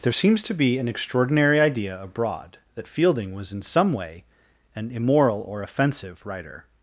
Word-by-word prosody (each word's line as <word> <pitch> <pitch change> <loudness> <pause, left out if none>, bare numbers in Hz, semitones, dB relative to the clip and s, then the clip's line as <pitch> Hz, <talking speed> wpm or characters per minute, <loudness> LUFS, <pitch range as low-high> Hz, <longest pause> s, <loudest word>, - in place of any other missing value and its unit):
There 120 - +1
seems 210 - +4
to 225 -1 -3
be 130 -5 +2
an 125 - -4
extraordinary 145 +5 +2
idea 110 -11 +1
abroad 110 +4 -7 0.2
that - - -11
Fielding 150 - 0
was 100 -1 -10
in 100 0 -9
some 175 +2 +2
way 85 - -8 0.5
an 110 +2 -8
immoral 120 -2 +2
or 105 0 -10
offensive 100 - -3
writer. 90 -6 -12
120 Hz, 165 wpm, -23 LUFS, 100-145 Hz, 0.5 s, seems